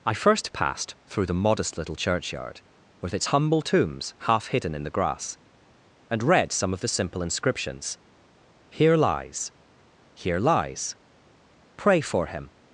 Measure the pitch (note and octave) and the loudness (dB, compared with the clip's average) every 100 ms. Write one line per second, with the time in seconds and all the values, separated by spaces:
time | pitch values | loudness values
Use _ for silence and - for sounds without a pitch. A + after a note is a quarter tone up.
0 | - G#2+ G#3 G#3+ - - D2 - - - | -2 2 4 2 -2 -2 -2 -2 -10 -12
1 | _ - F2 F2 G#2+ G2+ F2 - D#2+ D#2 | _ -2 0 2 2 2 -2 -6 -8 -4
2 | G2 F2 - C2+ A#1+ - _ _ _ _ | 0 0 -2 -10 -10 -14 _ _ _ _
3 | F2+ F2+ - C#3+ D3+ D#3+ - F#3 F#2 C#2 | -6 -4 2 2 4 0 2 2 2 -2
4 | - - - A2+ - B2+ F2+ D2+ D2 - | -12 -6 0 0 2 -2 -2 -4 -4 0
5 | F2 C#2 - - _ _ _ _ _ _ | 0 -2 -8 -14 _ _ _ _ _ _
6 | _ A#2 B2 F3 F2 - F#2+ F#2 A#2 - | _ -2 4 4 2 -2 -2 -2 -2 -2
7 | F#2 F#2 F2 - C3 B2 - C2+ - - | -2 -2 -4 0 -2 -2 -6 -8 -12 -12
8 | _ _ _ _ _ _ _ - D#3 E3 | _ _ _ _ _ _ _ 2 4 6
9 | A#2+ D2 C2+ - - _ _ _ _ _ | 4 0 -6 -10 -10 _ _ _ _ _
10 | _ - F#2 F2 B2+ D#3 C#2+ C2 - - | _ -6 -2 2 2 2 0 -6 -10 -10
11 | _ _ _ _ _ _ _ - G3+ F#3 | _ _ _ _ _ _ _ 0 4 4
12 | - G2 D#2+ D2+ C#2 _ _ | 2 -2 -2 -6 -12 _ _